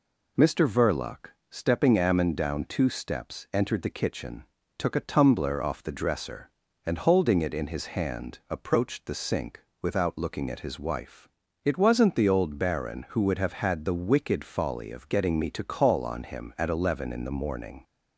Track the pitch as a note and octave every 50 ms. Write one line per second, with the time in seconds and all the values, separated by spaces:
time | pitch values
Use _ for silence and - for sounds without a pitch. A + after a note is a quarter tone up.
0 | _ _ _ _ _ _ _ - C#3+ D#3+ - - E3 B2 F#2+ B2 A#2+ A2 E2+ C2+
1 | B1 A1+ A#2 - - - _ _ _ _ - - - - B2 - - C3 A#2 F#2+
2 | F2 F#2 F2+ F2+ F2 F2 D#2+ C#2+ D#2+ D2 D2 D2 D2 _ - - C3 B2+ - -
3 | - - D#2 B1 A#1 _ - - - _ - G2+ G2+ - A#2 F#2 - D#2+ _ -
4 | - F2 - - - B1 A#1 A#1+ - _ _ _ _ _ _ - - C3 - C#3+
5 | - - - D3+ C#3+ C#3 B2 F#2 D2 C#2 C#2+ C#2 B1+ D2 C#2+ - _ D#2 C#2+ C#2+
6 | - E2 D2 - - - A1+ G#1 - _ _ _ _ _ _ _ _ E2 E2+ E2
7 | - D#3+ F3+ F#3 F3 A#2+ G2+ F2 D#2+ D2+ D2 D2+ D#2+ D2+ D#2+ D2+ - - - G2
8 | E2 C#2+ A#1+ A#1 B1 B1+ - - _ _ D#2+ - _ - - A2+ C3 - - -
9 | _ - - - - - - D#2 A#1+ A1 - - _ _ _ _ - F2 - G2
10 | F2 E2+ - - E2 D#2+ - D#2 C#2 B1+ B1 - - C#2+ C2+ - C#2+ D#2 D2+ B1
11 | A#1 - - - - _ _ _ _ _ _ _ _ C#3+ C#3+ - F#3+ A3 A#3 A#3
12 | A#3 G3 - - A2 G2 F#2+ F#2+ F#2 D#2 D2 D2 F#2 F2+ E2+ C#2+ B1 A1+ A1+ B1
13 | - - - A2+ G2+ G2 F#2 F2+ G2 F2 - - - G2 F2+ D#2+ D#2 F#2 F2+ F2
14 | F2 F#2+ C3 D3 _ - G2+ D2 - - - - E2 C#2+ B1 A#1 A1 G#1+ A#1 C2
15 | - _ - G2+ F2+ F2+ E2 D#2+ D#2+ D#2 - - - - - - C#3+ B2+ F#2+ C#2+
16 | A#1+ A#1 A#1 A#1+ A#1+ - C2 A#1+ A#1 A#1+ - - E2 D#2+ D#2+ E2 F2+ F2+ D#2 C#2
17 | C2+ B1 A#1+ B1 B1 B1 C#2 C2+ C2+ D2 C2 A#1+ A1+ G#1+ B1+ C2+ - _ _ _
18 | _ _ _